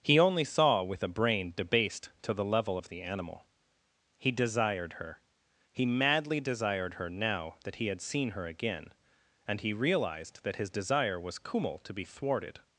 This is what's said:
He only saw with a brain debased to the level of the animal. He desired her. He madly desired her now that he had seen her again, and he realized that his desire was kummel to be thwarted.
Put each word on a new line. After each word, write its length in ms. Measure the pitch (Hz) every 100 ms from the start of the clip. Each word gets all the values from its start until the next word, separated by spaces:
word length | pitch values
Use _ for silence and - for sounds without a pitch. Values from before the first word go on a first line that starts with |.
He 180 | - 151
only 240 | 185 180
saw 400 | 143 - 156 104
with 200 | 92 95
a 40 | 95
brain 460 | 87 117 107 90
debased 540 | 85 90 117 101 - - _
to 100 | -
the 120 | 101
level 320 | 101 110 104
of 120 | 92 87
the 140 | 87
animal. 420 | 90 98 85 85 _ _ _ _ _ _ _ _
He 140 | 135
desired 640 | 120 120 110 110 98 85
her. 260 | - 82 78 _ _ _ _ _
He 120 | -
madly 540 | 123 123 139 151 147 151
desired 560 | 135 117 107 98 92
her 140 | - 87
now 460 | 90 110 95 82 -
that 120 | -
he 120 | - 110
had 120 | 92
seen 320 | - 143 127
her 160 | 98 85
again, 460 | 82 117 85 78 _ _ _ _ _ -
and 140 | 104
he 120 | 107
realized 680 | 107 139 185 98 80 82 -
that 120 | 104
his 140 | 95 101
desire 500 | 104 95 143 117 90
was 180 | 87 -
kummel 420 | - 233 123 76
to 140 | -
be 120 | 98
thwarted. 540 | 90 - 139 123 - - _